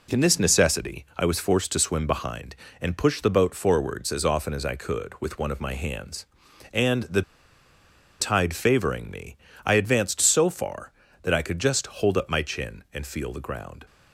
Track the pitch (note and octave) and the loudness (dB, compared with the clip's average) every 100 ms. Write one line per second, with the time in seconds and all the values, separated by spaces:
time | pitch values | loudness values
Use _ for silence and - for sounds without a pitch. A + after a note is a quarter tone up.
0 | - A#2+ E3 E3+ F2 - E2 - - - | -2 0 2 4 4 6 4 2 -6 -12
1 | - - F2 F2 - F#2+ - - - D#2+ | -12 -2 0 0 2 2 2 -2 0 0
2 | D#2 D#2 B1+ A#1 - - - - F2+ F2 | 0 -2 -4 -8 -14 -18 -20 -6 -6 2
3 | D3 - G#2 F#2+ F2+ - G2+ E2 C2 G#1 | 2 2 2 4 2 2 2 2 0 -6
4 | - C#2+ D#2 D2+ D#2 C#2+ C#2+ C2+ - B1 | -6 -2 0 0 -2 -4 -4 -6 -6 -6
5 | - - - - D2+ C2+ C#2 C2 D#2 A1+ | -6 -8 -8 -4 -6 -4 -6 -6 -6 -8
6 | G1+ - - _ _ - - A2 B2 B2 | -10 -14 -16 _ _ -20 -6 0 2 0
7 | F2+ F#2+ F#2 _ _ _ _ _ _ _ | 0 0 0 _ _ _ _ _ _ _
8 | _ _ - G2+ F2+ E2 A#2 B2+ E2 B1 | _ _ 0 2 2 2 4 4 2 -4
9 | G#1+ G1+ G1+ - _ - - G#2+ G#2 B2 | -8 -14 -16 -20 _ -8 2 2 4 2
10 | F#2+ - - - F3 - G1+ G1+ - _ | 2 2 2 4 2 0 -8 -8 -14 _
11 | _ _ - D#2+ - E2+ C3 C3 - - | _ _ 0 0 0 0 0 0 -4 2
12 | G#2 F#2 - D#2+ D2+ - A#1+ G1+ _ D2 | 2 2 0 -2 -2 -6 -8 -10 _ -10
13 | C#2+ - B1 C2 C2+ B1+ G1+ G1+ - _ | -8 -6 -6 -6 -8 -8 -10 -16 -20 _
14 | _ | _